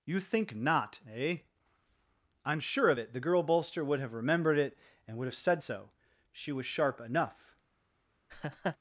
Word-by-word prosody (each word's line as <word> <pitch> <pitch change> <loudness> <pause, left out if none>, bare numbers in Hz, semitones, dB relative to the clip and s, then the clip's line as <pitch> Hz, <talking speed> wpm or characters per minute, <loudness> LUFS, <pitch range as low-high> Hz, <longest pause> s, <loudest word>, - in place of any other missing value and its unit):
"You 175 +7 -1
think 195 - -1
not, 150 +9 +1
eh!" 145 +9 -3 1.0
"I'm 150 +2 0
sure 275 - +4
of 130 - +4
it. 115 0 -7
The 130 - -5
girl 175 +6 +3
Bolster 170 0 +1
would 145 0 +1
have 135 -4 -6
remembered 155 +6 +3
it, 145 -2 +1 0.3
and 110 +1 -12
would 130 +1 -4
have 125 - -6
said 175 +4 +2
so. - - -6 0.4
She 150 - -7
was 130 -2 -5
sharp - - +1
enough." - - -3
150 Hz, 165 wpm, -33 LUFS, 130-170 Hz, 1.0 s, sure